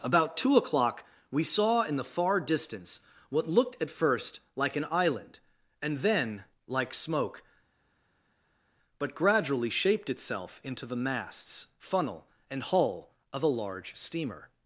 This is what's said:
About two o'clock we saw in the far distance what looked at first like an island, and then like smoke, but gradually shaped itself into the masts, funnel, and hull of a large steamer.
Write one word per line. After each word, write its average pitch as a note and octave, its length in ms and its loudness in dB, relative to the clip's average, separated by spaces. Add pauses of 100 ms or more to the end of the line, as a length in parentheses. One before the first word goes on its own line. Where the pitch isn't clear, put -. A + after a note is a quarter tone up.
About D#3 320 4
two C4+ 220 6
o'clock C3 460 4 (260)
we D3 140 0
saw A3 400 4
in E3 120 -2
the C3+ 80 -2
far F3+ 380 0
distance B2 600 -2 (280)
what D#3 180 -2
looked A#3 320 0
at D3 120 -4
first - 480 0 (160)
like C3+ 200 -2
an D3 140 -4
island, D#3+ 500 -2 (400)
and D3 200 -4
then B2+ 440 0 (240)
like B2+ 260 -2
smoke, C#3+ 500 -2 (1600)
but C#3+ 160 -4
gradually C#3+ 560 2
shaped G3+ 400 2
itself G2+ 520 -4
into C3 220 -8
the B2 100 -8
masts, B2 720 -4 (120)
funnel, B2+ 480 -4 (240)
and C3+ 120 -6
hull C#3 520 0 (180)
of C3+ 80 -4
a D#3 60 2
large G2+ 480 -4
steamer. C3+ 540 -6 (160)